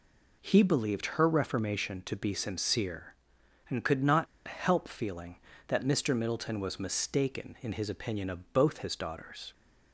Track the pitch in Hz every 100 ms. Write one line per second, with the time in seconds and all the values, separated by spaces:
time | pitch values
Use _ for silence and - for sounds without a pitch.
0 | _ _ _ _ - 196 190 147 107 98
1 | - - 165 160 131 127 107 104 - 98
2 | - 101 107 95 107 90 - 123 95 80
3 | - - _ _ _ _ - 123 - 135
4 | 143 151 - _ - - - 180 - -
5 | 107 87 87 85 - - - 120 131 143
6 | - 123 113 117 - 110 95 - 95 -
7 | - 139 135 - - - 120 98 104 95
8 | - 107 95 90 - 131 147 - 92 -
9 | 87 80 - - - - _ _ _